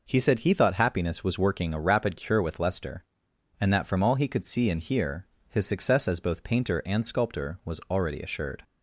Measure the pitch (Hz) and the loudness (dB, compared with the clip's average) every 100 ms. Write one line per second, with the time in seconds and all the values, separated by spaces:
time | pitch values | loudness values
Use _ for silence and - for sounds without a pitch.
0 | - 127 131 123 165 196 104 92 120 95 | 0 2 2 2 2 4 4 4 2 2
1 | 85 82 95 87 95 - 85 78 82 104 | -2 -2 -2 0 0 0 -4 0 2 2
2 | 104 85 - 107 82 - 90 - 67 - | 2 -4 0 0 0 0 -2 -2 -10 -12
3 | _ _ _ _ _ _ 98 98 80 92 | _ _ _ _ _ _ 2 2 2 2
4 | 104 131 143 110 - - 117 82 - 131 | 2 2 0 -2 -2 0 0 0 -2 -2
5 | 76 78 - _ _ 110 - 98 - 135 | -2 -4 -12 _ _ -2 0 0 2 2
6 | - 87 90 80 - 120 123 85 90 104 | 2 -2 -2 -4 0 0 0 -2 0 -2
7 | 113 - 117 76 71 90 - 82 - 95 | -2 -2 -2 -2 -6 -6 -8 -8 -4 -2
8 | 85 73 - - 71 - _ _ | -2 -4 -8 -6 -6 -8 _ _